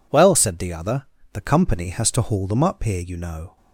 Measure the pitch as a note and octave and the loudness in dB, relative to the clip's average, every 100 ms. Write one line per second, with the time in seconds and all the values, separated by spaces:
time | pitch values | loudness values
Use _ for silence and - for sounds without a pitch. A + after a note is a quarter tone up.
0 | _ C#3 F#3+ E3 A2 E2+ F2+ D#2+ F2 C3+ | _ 6 6 6 0 -2 -8 -6 -4 -4
1 | - _ - G#2+ - D3+ F#3 G2 F2 F#2 | -6 _ -14 -12 0 2 2 0 -4 -4
2 | A2+ - - G#2 F#2+ A2 F3 - A2+ F#2 | -2 0 0 -2 -2 0 0 0 -4 -4
3 | F2 F2 E2+ D#2+ E2 _ _ | -6 -8 -8 -10 -14 _ _